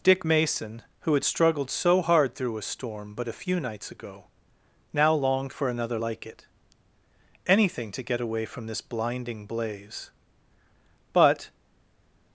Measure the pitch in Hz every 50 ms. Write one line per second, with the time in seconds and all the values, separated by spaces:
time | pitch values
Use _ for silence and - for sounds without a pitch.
0 | _ 185 185 180 - 160 160 156 160 151 - - 113 107 110 117 - _ _ _
1 | - 165 151 139 - - - - 165 165 160 147 139 - - - - 175 180 190
2 | 175 175 170 160 143 127 - - 131 120 110 107 104 - - - - 117 107 104
3 | 104 104 104 113 120 117 110 - - 180 185 180 143 117 110 107 - - 120 -
4 | - 101 98 98 - _ _ _ _ _ _ _ _ _ _ _ _ _ - 147
5 | 151 156 160 151 135 131 135 135 135 131 - - 143 127 120 120 117 113 120 110
6 | 113 117 113 - - 110 - - _ _ _ _ _ _ _ _ _ _ _ _
7 | _ _ _ _ _ _ _ _ _ - 190 220 214 175 - - 117 107 - -
8 | 117 - 123 120 123 113 110 110 110 - - - 113 110 110 - - _ 123 113
9 | 113 117 123 127 123 120 113 107 104 101 120 113 113 110 104 98 101 104 - -
10 | - - _ _ _ _ _ _ _ _ _ _ _ _ _ _ _ _ _ _
11 | _ _ - 180 165 143 151 - - - _ _ _ _ _ _ _ _ _ _
12 | _ _ _ _ _ _